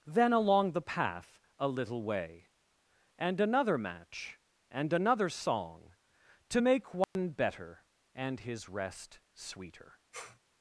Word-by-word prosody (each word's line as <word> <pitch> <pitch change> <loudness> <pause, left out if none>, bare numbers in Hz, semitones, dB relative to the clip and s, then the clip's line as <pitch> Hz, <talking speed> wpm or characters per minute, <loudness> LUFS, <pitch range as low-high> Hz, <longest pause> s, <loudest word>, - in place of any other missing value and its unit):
Then 235 +10 +5
along 200 -4 +5
the 175 +1 -1
path 90 - -4 0.2
a 140 - +1
little 125 -3 -4
way, 90 -5 -5 0.7
and 180 +3 -1
another 210 - +4
match, 85 -7 -9 0.3
and 145 +5 -3
another 200 +3 +4
song 80 - -4 0.6
to 245 - +3
make 250 -5 +3
one 185 -1 -1
better 85 - -4 0.3
and 130 0 -5
his 115 -3 -9
rest 95 -1 -8
sweeter. 95 -4 -14
140 Hz, 120 wpm, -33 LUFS, -, 0.7 s, Then